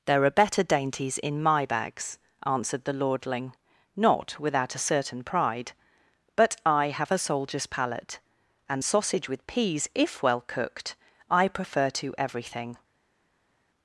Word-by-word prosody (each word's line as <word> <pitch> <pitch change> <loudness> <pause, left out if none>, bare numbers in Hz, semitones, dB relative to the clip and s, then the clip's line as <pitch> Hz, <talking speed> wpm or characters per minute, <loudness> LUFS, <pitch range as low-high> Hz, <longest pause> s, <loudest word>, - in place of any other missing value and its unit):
"There 140 -1 +5
are 140 - +5
better 205 +4 +5
dainties 135 -4 0
in 145 +1 -3
my 155 -3 +5
bags," 115 -3 -4 0.3
answered 135 0 -1
the 145 - -1
lordling, 130 -2 -3 0.4
not 220 -6 +3
without 140 -4 0
a - - -6
certain 135 -5 0
pride; 120 0 -1 0.6
"but 225 +1 +6
I 145 -2 +5
have 150 +2 -3
a 190 - +5
soldier's 140 -4 -2
palate, 125 -3 -4 0.5
and 135 -1 -2
sausage 205 -1 +1
with 135 0 -7
peas, 195 - 0
if 295 +6 +1
well 120 0 +4
cooked, - - -5 0.3
I 180 +2 +6
prefer 165 -8 -1
to 135 0 -4
everything." 120 -2 -5
140 Hz, 140 wpm, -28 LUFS, 130-155 Hz, 0.6 s, but